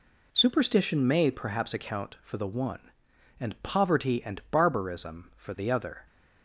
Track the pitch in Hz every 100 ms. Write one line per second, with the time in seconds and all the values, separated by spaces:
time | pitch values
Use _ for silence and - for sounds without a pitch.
0 | _ _ _ - 247 311 254 208 - 156
1 | 127 156 151 - 110 107 - 113 - 104
2 | 101 - - 110 98 113 131 - - _
3 | _ _ _ - 113 - - 196 190 151
4 | 131 120 110 98 - 151 170 123 95 87
5 | 85 82 87 - - 95 104 123 87 -
6 | - _ _ _